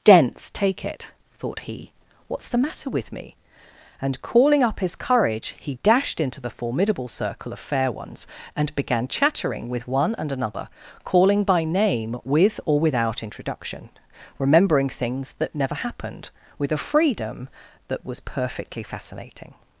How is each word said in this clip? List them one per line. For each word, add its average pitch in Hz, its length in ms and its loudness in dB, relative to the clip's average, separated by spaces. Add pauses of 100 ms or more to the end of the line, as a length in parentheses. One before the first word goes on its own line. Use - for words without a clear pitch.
"Dense 170 460 8
take - 340 -2
it!" - 260 -8 (280)
thought - 220 -6
he, - 320 -10 (360)
"what's - 200 -6
the - 100 0
matter 277 320 -2
with 147 220 -4
me?" - 260 -12 (640)
and, 135 220 -2
calling 277 400 4
up 226 160 -2
his 180 160 -2
courage, 147 640 0
he 135 240 -6
dashed 240 360 2
into 135 220 -2
the 123 80 -6
formidable 135 580 -2
circle - 460 -6
of - 60 -12
fair 131 320 0
ones, - 340 -8 (300)
and 147 180 0
began 123 340 -2
chattering - 600 -2
with 120 180 -4
one 143 300 0
and 156 140 -4
another, 127 380 -4 (360)
calling 196 380 4
by 175 200 2
name 156 600 0
with 160 420 4
or 147 140 2
without 123 420 0
introduction, - 680 -10 (480)
remembering 143 500 4
things 131 440 -4
that - 200 -6
never 143 220 -2
happened, 107 560 -10 (260)
with 143 140 -2
a 151 60 0
freedom 131 680 0 (400)
that - 160 -4
was 123 160 -6
perfectly - 600 -6
fascinating. - 720 -10 (260)